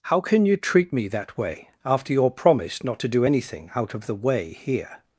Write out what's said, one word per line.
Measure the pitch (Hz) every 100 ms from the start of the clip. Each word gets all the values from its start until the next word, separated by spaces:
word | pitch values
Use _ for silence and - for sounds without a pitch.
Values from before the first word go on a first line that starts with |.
How | - 175
can | - 220
you | 202 196
treat | - 180 175
me | 131 101
that | 104 98 -
way | 98 76 - _
after | 131 131 -
your | 135 127
promise | 127 170 143 85 -
not | 131 113
to | 131
do | 123
anything | 123 139 - 78 80
out | 123 110
of | 110 -
the |
way | 101 123 127 82
here?" | - - 120 82 - _